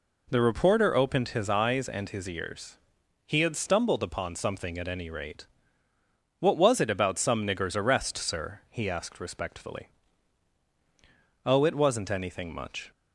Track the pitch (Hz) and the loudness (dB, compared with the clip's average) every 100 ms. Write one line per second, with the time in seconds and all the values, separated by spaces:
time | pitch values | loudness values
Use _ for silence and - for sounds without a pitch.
0 | _ _ _ 123 120 110 180 220 208 127 | _ _ _ 2 4 4 4 6 4 2
1 | 135 135 120 120 104 101 113 131 127 101 | 2 0 -2 -4 0 2 2 0 -4 -6
2 | 98 104 90 82 85 - - - _ _ | -6 -8 -8 -8 -8 -10 -16 -20 _ _
3 | _ _ _ 151 165 151 - 202 240 127 | _ _ _ 2 2 -2 2 2 4 0
4 | 101 - 90 85 110 98 92 85 87 90 | -2 -4 -6 -4 -4 -4 -6 -6 -6 -6
5 | 85 80 73 - - _ _ _ _ _ | -8 -8 -10 -12 -20 _ _ _ _ _
6 | _ _ _ _ 180 147 196 254 123 101 | _ _ _ _ 0 6 6 6 0 2
7 | 101 90 - 113 104 95 92 101 104 127 | 2 2 0 2 0 -2 -2 0 2 2
8 | - - - 85 78 101 _ - 101 85 | 0 -6 -6 -6 -8 -12 _ -6 -4 -4
9 | - - 87 - 85 - - - - _ | -8 -12 -12 -8 -8 -8 -12 -12 -16 _
10 | _ _ _ _ _ _ _ _ _ _ | _ _ _ _ _ _ _ _ _ _
11 | _ _ _ _ 127 135 156 147 143 113 | _ _ _ _ 2 4 4 4 2 2
12 | 92 98 92 - 87 73 - - - _ | -4 -4 -4 -8 -10 -8 -10 -12 -16 _
13 | _ | _